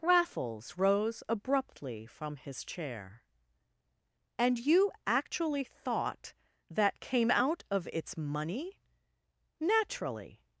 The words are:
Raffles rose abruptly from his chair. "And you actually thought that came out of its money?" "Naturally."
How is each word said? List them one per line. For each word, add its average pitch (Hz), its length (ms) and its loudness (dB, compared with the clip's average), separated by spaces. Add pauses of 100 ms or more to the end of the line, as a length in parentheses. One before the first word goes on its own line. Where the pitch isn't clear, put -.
Raffles 170 760 0
rose 202 520 2
abruptly 175 760 -2
from 147 280 -6
his - 280 -10
chair. 113 600 -8 (1120)
"And 247 200 4
you 330 340 4 (140)
actually 285 580 0
thought - 720 -4 (360)
that 202 300 2
came 233 300 0
out 269 400 0
of 190 240 -2
its - 240 -4
money?" 160 640 -4 (760)
"Naturally." 180 840 -2 (160)